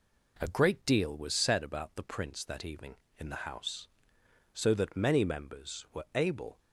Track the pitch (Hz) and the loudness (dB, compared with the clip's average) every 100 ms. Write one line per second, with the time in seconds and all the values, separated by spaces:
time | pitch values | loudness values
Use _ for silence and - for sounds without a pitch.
0 | _ _ _ _ - - 165 170 - 123 | _ _ _ _ -4 4 4 4 4 4
1 | 80 73 73 - - 104 73 76 80 - | 4 -4 -4 0 4 2 2 -6 -6 -8
2 | - - 80 - - 69 82 73 71 - | -8 -6 -6 -6 -8 -8 -8 -10 -12 -16
3 | _ _ 76 69 - 65 - - - _ | _ _ -8 -6 -8 -8 -8 -10 -14 _
4 | _ _ _ _ _ - 110 104 92 95 | _ _ _ _ _ 0 2 4 2 2
5 | 117 151 95 76 69 69 69 - - - | 4 4 4 0 -8 -14 -12 -14 -10 -10
6 | - - 175 135 60 - _ | -4 0 0 -2 -8 -12 _